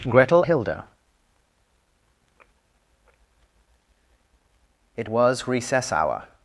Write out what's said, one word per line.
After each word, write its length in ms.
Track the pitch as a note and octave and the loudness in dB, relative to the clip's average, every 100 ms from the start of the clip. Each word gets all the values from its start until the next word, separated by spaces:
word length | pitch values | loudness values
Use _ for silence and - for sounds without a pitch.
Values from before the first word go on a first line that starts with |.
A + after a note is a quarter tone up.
| C3 | 4
Gretel 340 | B2 B2+ E3+ | 4 6 2
Hilda 440 | E3+ D#3 F#2+ - - _ _ _ _ _ _ _ _ _ _ _ _ _ _ _ - _ _ _ _ _ _ _ _ _ _ _ _ _ _ _ _ _ _ _ _ _ _ _ _ | 2 0 -2 -8 -12 _ _ _ _ _ _ _ _ _ _ _ _ _ _ _ -20 _ _ _ _ _ _ _ _ _ _ _ _ _ _ _ _ _ _ _ _ _ _ _ _
It 140 | - G#2+ | -12 -4
was 400 | A2+ B2 B2+ - | 2 2 0 -4
recess 460 | B2+ - C3 - | -4 -2 -2 -2
hour. 380 | D#2+ D2+ A1 - _ | -2 -2 -4 -10 _